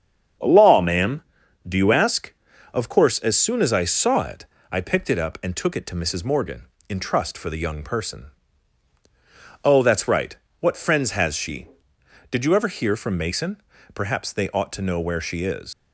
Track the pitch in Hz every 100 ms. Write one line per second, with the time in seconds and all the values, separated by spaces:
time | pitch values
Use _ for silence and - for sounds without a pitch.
0 | _ _ _ _ 110 180 208 113 87 87
1 | 98 147 _ _ _ _ - 95 98 135
2 | 202 - - _ _ _ - 123 120 -
3 | 147 - 113 104 - 247 151 104 87 -
4 | 233 254 73 - - _ _ 185 - 92
5 | - 87 80 - 92 87 90 87 - 87
6 | 82 90 101 143 90 64 - _ _ 95
7 | - 143 - - 87 80 80 76 71 117
8 | 104 53 62 _ _ _ _ _ _ _
9 | _ _ _ - - - 143 139 123 107
10 | - 87 60 - _ _ 165 - - 156
11 | 120 101 82 78 - 71 - _ _ _
12 | _ - _ 123 139 196 214 - 117 104
13 | 117 90 82 - 170 208 _ _ - -
14 | 98 135 - - 98 98 98 - 95 87
15 | 85 85 - 82 92 57 - - _